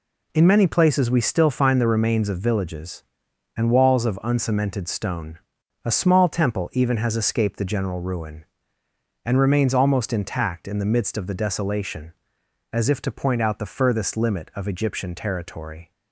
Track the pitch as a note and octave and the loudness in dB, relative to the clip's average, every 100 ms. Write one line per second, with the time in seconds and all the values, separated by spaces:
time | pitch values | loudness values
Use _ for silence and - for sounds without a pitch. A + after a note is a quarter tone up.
0 | _ _ _ D#3+ F3 G#3 F#3 - D#3+ C#3+ | _ _ _ 4 6 6 4 4 2 4
1 | B2 B2 - - D#3 - C3+ C3 A#2 A2 | 2 2 0 2 2 4 2 4 4 2
2 | A2+ A2+ G2+ F2+ A2+ A2 F2 D#2 E2 - | 2 0 0 0 0 0 -2 -8 -12 -16
3 | _ _ _ _ _ - A#2 A#2+ C3 B2+ | _ _ _ _ _ -2 2 4 4 4
4 | A2+ F#2+ A#2 A#2+ - G#2 G#2 G2+ F2 - | 0 -2 -2 -2 0 -2 -2 -4 -8 -6
5 | G#2 E2+ D#2 D#2 _ _ _ _ A#2 - | -4 -4 -8 -14 _ _ _ _ -4 0
6 | F3+ F#3 F3+ - D3 G#2 F2 B2+ B2 A2+ | 4 4 4 2 0 0 -4 0 0 0
7 | A2+ A2 G#2 - G#2 - F#2+ G2+ F#2+ F2+ | 0 -2 -2 0 -2 -2 -4 -2 -2 -4
8 | F2+ F2+ D#2+ D#2 - _ _ _ _ _ | -4 -6 -8 -12 -18 _ _ _ _ _
9 | _ _ - C3 C3+ C#3+ C3+ B2+ C#3 C3+ | _ _ -2 2 4 4 2 2 2 2
10 | - G#2+ G2 B2+ G#2+ F2 - G2+ G2+ A#2+ | 0 -4 -2 -4 -4 -4 -6 -4 0 0
11 | A2 - F#2 F#2 F#2+ - G2 G#2 F#2+ E2 | 0 -6 -6 -4 -4 -2 -4 -4 -6 -10
12 | D#2 _ _ _ _ _ _ A#2 A#2 C#3 | -14 _ _ _ _ _ _ -2 0 0
13 | - - C3+ A#2+ A2 G#2 G#2 - C3 A2 | -4 -4 -2 0 0 -2 -8 0 2 2
14 | G2 A2 A2+ F#2+ D#2+ - F#2+ F#2 A2 - | -2 -2 0 -2 -6 -6 -6 -2 -4 -4
15 | F#2 E2+ G#2+ F#2 F2 E2 D#2 D#2+ E2+ _ | -8 -6 -4 -6 -6 -10 -10 -12 -18 _
16 | _ | _